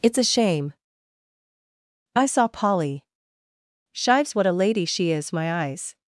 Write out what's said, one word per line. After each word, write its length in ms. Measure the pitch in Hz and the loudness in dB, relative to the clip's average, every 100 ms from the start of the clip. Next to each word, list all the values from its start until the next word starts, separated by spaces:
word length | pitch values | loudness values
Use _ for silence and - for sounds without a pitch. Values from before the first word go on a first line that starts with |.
It's 140 | 233 247 | 2 0
a 60 | |
shame! 500 | 240 - 214 156 143 - _ _ _ _ _ _ _ _ _ _ _ _ _ | 0 0 0 0 -4 -10 _ _ _ _ _ _ _ _ _ _ _ _ _
I 100 | 240 | 0
saw 220 | 269 - 226 | 2 2 0
Polly 560 | - 202 190 147 139 _ _ _ _ _ _ _ _ _ | 0 0 0 -2 -6 _ _ _ _ _ _ _ _ _
Shives 420 | - - 262 294 | -4 2 2 2
what 140 | 214 190 | 0 2
a 40 | |
lady 340 | 180 196 220 | 2 2 2
she 260 | 165 - 175 | -2 -2 0
is, 200 | 156 147 | 0 -2
my 340 | 165 165 170 | -4 -2 -2
eyes! 300 | 147 143 - - _ | -4 -6 -12 -16 _